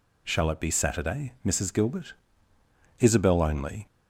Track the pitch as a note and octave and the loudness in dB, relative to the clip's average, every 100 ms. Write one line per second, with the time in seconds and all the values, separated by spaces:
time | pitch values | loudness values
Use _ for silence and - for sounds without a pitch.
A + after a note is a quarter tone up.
0 | _ _ - - D#2+ D#2+ D#2+ - D2+ - | _ _ -6 -2 -2 -2 -4 -2 -2 -2
1 | D#2 B2+ C#3 - G2+ E2 F#2+ - A2 F3+ | -6 -6 -8 -6 -4 -2 -2 0 -2 -2
2 | - - _ _ _ _ _ _ _ _ | -12 -20 _ _ _ _ _ _ _ _
3 | A#2+ G#2+ F#2 F2 D#2+ D2 C#2+ G2 G2+ _ | 4 6 4 4 2 0 -6 -10 -16 _